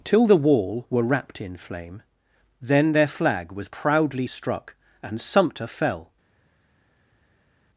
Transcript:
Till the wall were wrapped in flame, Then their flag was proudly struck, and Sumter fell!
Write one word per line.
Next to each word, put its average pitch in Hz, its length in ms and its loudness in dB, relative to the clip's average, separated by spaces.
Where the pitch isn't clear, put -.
Till 226 240 4
the 202 80 8
wall 123 540 2
were 120 140 0
wrapped 123 360 -4
in 92 180 -12
flame, 87 460 -14
Then 143 300 2
their 151 160 4
flag 107 440 -2
was 95 160 -10
proudly 147 600 -2
struck, - 520 -8
and 107 180 -8
Sumter 143 480 0
fell! 98 440 -6